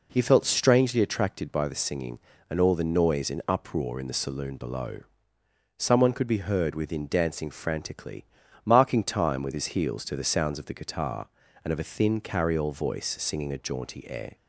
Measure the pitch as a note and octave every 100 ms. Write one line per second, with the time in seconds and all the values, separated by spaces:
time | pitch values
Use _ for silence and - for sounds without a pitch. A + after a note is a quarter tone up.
0 | _ B2+ - C3+ - - - B2+ B2+ A#2+
1 | G2+ - F#2+ - D#2 D#2 D2 C2+ - C#2
2 | B1 A#1+ _ _ _ E2+ F#2 E2+ E2 E2+
3 | E2+ D2 C#2 D2 - F#2 - D#2+ B1+ B1
4 | C2 B1+ - C2+ C#2 C2+ B1 B1+ A#1+ G#1
5 | - _ _ _ _ _ _ _ - B2
6 | B2 A#2+ A#2+ G#2+ F2+ G2 D#2+ D2+ D2+ D2+
7 | D2 F2+ E2 - D2+ - - D#2+ - -
8 | - G1+ _ _ _ - - A#2+ C3+ A#2
9 | - G#2+ E2 C2+ C#2 D2+ - - C#2+ G#1+
10 | - C#2 C2+ F2 D#2 C#2+ - - - -
11 | D2 G#1+ G#1+ _ _ _ D#2 D#2 D#2+ -
12 | G#2+ A2 - G2 E2 D#2+ D2+ C#2+ D2 G1+
13 | - - - D#2 C#2+ C#2 - C2 B1 -
14 | - A#1+ G#1+ -